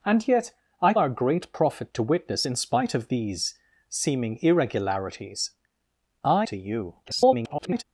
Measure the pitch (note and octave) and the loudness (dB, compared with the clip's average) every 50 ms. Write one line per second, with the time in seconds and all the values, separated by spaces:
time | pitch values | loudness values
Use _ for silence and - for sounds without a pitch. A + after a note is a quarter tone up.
0 | _ G3+ G#3+ A3+ - - B3 A#3 - - _ _ _ _ _ _ - F#3+ A3 A3 | _ 2 2 2 4 2 2 2 2 -2 _ _ _ _ _ _ 2 4 4 4
1 | F3 C#3 A#2+ - B2 B2+ D#3 F3+ - _ - - E3 C#3 - - A#2+ _ - - | 2 2 0 0 0 2 2 0 -2 _ -2 0 0 0 0 -4 -12 _ -4 -4
2 | A2+ A2+ D#3+ F3 - - - - - C#3 B2 - - - - B2 B2 A#2 - B2 | 0 2 0 0 0 -4 -4 -2 -2 -2 -2 -4 -4 0 0 0 0 2 -2 -4
3 | A2+ _ B2+ A#2+ A2 G#2 F#2+ E2+ - - - _ _ _ _ _ _ _ - - | -2 _ -2 -2 -2 -4 -4 -4 -6 -8 -8 _ _ _ _ _ _ _ -8 -4
4 | - D#3+ C#3 C3 A#2 A2 A2+ A#2 - D#3+ F3 E3+ C#3 A#2 - A2 G2+ G2 F#2+ G2 | -2 -2 0 0 -2 -4 -4 0 2 4 4 4 2 0 -2 -2 -2 -2 -2 -2
5 | F#2+ F#2 - - G#2 G2 G2 - - - _ _ _ _ _ _ _ _ _ _ | -4 -6 -8 -12 -14 -12 -8 -8 -8 -8 _ _ _ _ _ _ _ _ _ _
6 | _ _ _ _ - C3+ E3 G3 A3 - - F#3+ F#3+ - A2 A#2 G2 F2 - _ | _ _ _ _ 0 2 2 2 0 -2 -6 -10 -6 -4 -4 -4 -4 -8 -12 _
7 | _ - - - - B3+ B3+ A#3+ - - - - - - F3+ A#3+ - _ | _ -8 -2 4 4 4 4 2 -2 -6 -8 -8 -4 -4 -4 -4 -4 _